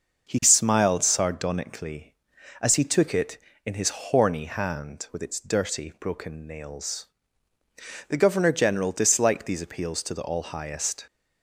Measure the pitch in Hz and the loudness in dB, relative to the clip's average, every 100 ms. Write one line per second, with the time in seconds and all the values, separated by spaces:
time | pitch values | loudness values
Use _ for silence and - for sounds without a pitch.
0 | _ _ _ 123 - - 113 110 104 90 | _ _ _ 2 4 6 6 6 6 4
1 | - - 90 85 90 90 - - 80 76 | 2 2 0 0 -2 -2 -6 -10 -10 -10
2 | - _ _ _ - - - - 139 - | -14 _ _ _ -20 -4 0 2 2 2
3 | 160 92 - - _ _ - 101 98 - | 2 0 -2 -8 _ _ -10 -4 -4 -6
4 | - 135 104 82 78 - 95 76 73 73 | 2 4 4 2 -6 -4 -4 -4 -8 -14
5 | - 87 - - - 107 95 - 78 - | -12 -10 -8 -10 -2 0 0 -6 -10 -8
6 | 95 85 85 78 78 78 73 71 - - | -8 -6 -10 -12 -12 -12 -12 -10 -8 -10
7 | - _ _ _ _ _ _ - - - | -12 _ _ _ _ _ _ -20 -16 -16
8 | - 147 202 190 170 147 113 98 92 - | -6 4 4 6 2 4 2 2 -2 2
9 | - - 117 110 - 87 85 - 85 80 | 2 4 4 2 -4 -6 -6 -6 -4 -4
10 | - 85 - 85 - 82 76 73 - - | -6 -8 -4 -6 -6 -10 -8 -6 -6 -6
11 | - _ _ _ | -16 _ _ _